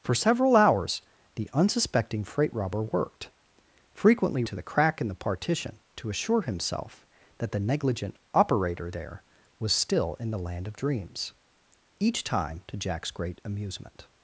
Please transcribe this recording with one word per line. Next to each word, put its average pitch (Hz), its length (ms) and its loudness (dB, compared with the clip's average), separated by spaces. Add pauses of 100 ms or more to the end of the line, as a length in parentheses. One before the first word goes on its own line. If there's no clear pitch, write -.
For 123 120 2
several 247 400 4
hours 165 460 6 (340)
the 107 180 -4
unsuspecting 131 680 2
freight - 300 -2
robber 104 300 -2
worked, - 460 -4 (640)
frequently 190 520 4
to 104 100 -6
the 95 80 -6
crack 156 400 2
in 117 60 -2
the 95 60 -4
partition - 640 -4 (180)
to 113 120 -6
assure 220 320 0
himself - 640 -6 (340)
that 110 120 -2
the 104 80 0
negligent 123 560 -2 (180)
"operator" 90 560 2
there 85 340 -10 (340)
was 107 160 -2
still 110 460 0
in 113 100 -4
the 107 100 -4
land 87 280 -6
of 104 80 -10
dreams, 131 580 -4 (680)
each 226 240 0
time 82 440 -2
to 104 100 -8
Jack's 87 340 -4
great 90 320 -6
amusement. 101 640 -8 (160)